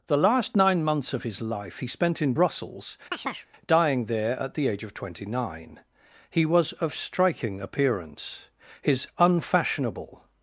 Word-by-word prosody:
The 145 - +3
last 215 - +3
nine 190 -4 +5
months 150 -4 0
of 130 - -3
his 110 -3 -6
life 105 -5 -6
he 125 - -5
spent 170 +6 0
in 140 -4 +2
Brussels, 170 +4 -1 0.7
dying 150 -8 +4
there 115 +2 -1
at 135 - -5
the 145 -3 0
age 105 +1 -3
of 105 - -11
twenty 90 +3 -9
nine. 105 -8 -6 0.5
He 165 - +3
was 165 0 +3
of 165 -3 -3
striking 125 - 0
appearance. 100 - -2 0.3
His 135 -2 +1
unfashionable 175 -2 +1
135 Hz, 150 wpm, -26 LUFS, 110-165 Hz, 0.7 s, nine